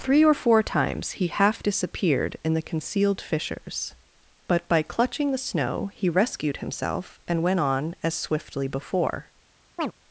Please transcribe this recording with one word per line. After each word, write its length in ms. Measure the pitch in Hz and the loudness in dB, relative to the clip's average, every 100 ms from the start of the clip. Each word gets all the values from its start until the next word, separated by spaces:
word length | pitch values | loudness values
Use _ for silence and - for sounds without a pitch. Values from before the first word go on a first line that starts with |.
Three 240 | - 285 | 4 6
or 80 | 311 | 6
four 300 | 294 240 226 | 6 4 4
times 480 | 220 160 131 64 - | 4 0 0 -2 -6
he 160 | - 175 | -4 -4
half 360 | - 202 - | 2 2 2
disappeared 760 | 208 - 175 - 175 131 82 - | -2 -2 -4 0 2 2 0 -2
in 80 | 160 | 0
the 100 | 160 | 0
concealed 580 | - 156 - 202 202 196 | 0 -6 -2 0 0 0
fissures, 760 | - 151 - - - - - - _ _ _ _ - | -2 -4 -2 -8 -8 -10 -10 -12 _ _ _ _ 0
but 220 | 170 - | 0 2
by 120 | 165 | 0
clutching 520 | 156 - 247 - 285 | 2 0 0 0 -2
the 40 | 262 | -2
snow 540 | - 165 131 - 196 | -2 -2 0 -2 -6
he 160 | - 180 | -2 0
rescued 500 | 165 240 - 151 - | 2 0 0 -4 -4
himself 600 | - - 82 82 185 - - | -8 -4 -2 -4 -6 -16 -2
and 160 | 170 | 0
went 160 | 170 190 | 2 2
on 380 | 139 135 156 - | 2 0 -2 -4
as 140 | 165 | -4
swiftly 540 | - - 151 - 139 139 | -4 -2 -4 -2 -4 -4
before. 640 | 139 - 185 156 - - _ _ _ _ - 285 - _ | -4 -2 0 0 -2 -12 _ _ _ _ -6 -6 -6 _